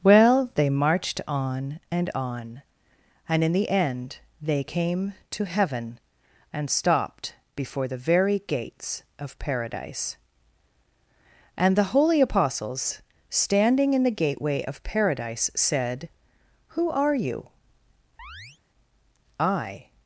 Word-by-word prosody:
Well, 230 +6 +8
they 150 -1 +3
marched 150 +6 +1
on 135 +1 -3
and 175 +1 -1
on, 120 -1 -6 0.7
and 160 0 +3
in 160 - +2
the 190 +4 +1
end 135 -9 -1 0.2
they 150 -2 0
came 175 +5 -2 0.2
to 210 - -3
heaven, 130 - -2 0.5
and 145 -3 -4
stopped - - +1 0.2
before 135 -1 -4
the 130 -1 -7
very 190 +7 +3
gates 115 - -5 0.2
of 145 -2 -10
Paradise. 120 -5 -4 1.4
And 190 +1 +4
the 205 0 +2
holy 305 +3 +5
apostles, 135 - +1 0.3
standing 250 +8 +4
in 265 - +3
the 255 -1 +3
gateway 150 -6 -1
of 135 - -9
Paradise, 150 - 0
said: 130 +2 +1 0.6
"Who 335 +1 -1
are 290 -1 +2
you?" - - -4 1.9
"I - - -2
160 Hz, 110 wpm, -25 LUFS, 130-205 Hz, 1.9 s, Well